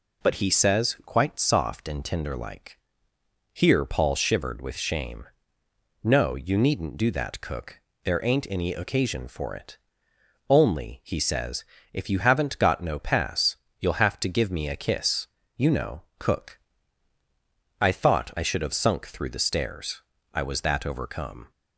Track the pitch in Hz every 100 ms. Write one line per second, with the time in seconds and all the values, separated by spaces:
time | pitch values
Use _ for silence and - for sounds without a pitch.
0 | _ _ 92 - 98 - 101 101 120 -
1 | - 113 147 - - 101 58 - - 73
2 | - 87 76 65 55 - - - _ _
3 | _ _ _ _ _ - 175 87 67 -
4 | 76 67 - 107 65 55 64 - - 80
5 | 64 57 - _ _ _ _ _ _ _
6 | 110 139 78 65 76 98 131 120 80 62
7 | 113 - 57 - - 62 - - _ _
8 | - 87 120 135 - 95 87 - 90 131
9 | 127 65 64 - 65 50 - - _ _
10 | _ _ _ _ _ 143 143 76 57 60
11 | - 80 - 64 60 62 - - _ -
12 | - 98 110 131 147 - 95 - 85 73
13 | - 127 64 - - - _ _ 90 80
14 | 107 - 95 87 104 87 73 71 - -
15 | - - - _ _ - 123 107 - 82
16 | - _ - - - - _ _ _ _
17 | _ _ _ _ _ _ _ _ 98 -
18 | 147 82 - - 82 - 73 - 113 80
19 | - - 69 65 - 85 64 78 - -
20 | _ _ _ - 69 67 80 71 73 64
21 | 60 - 65 57 - _ _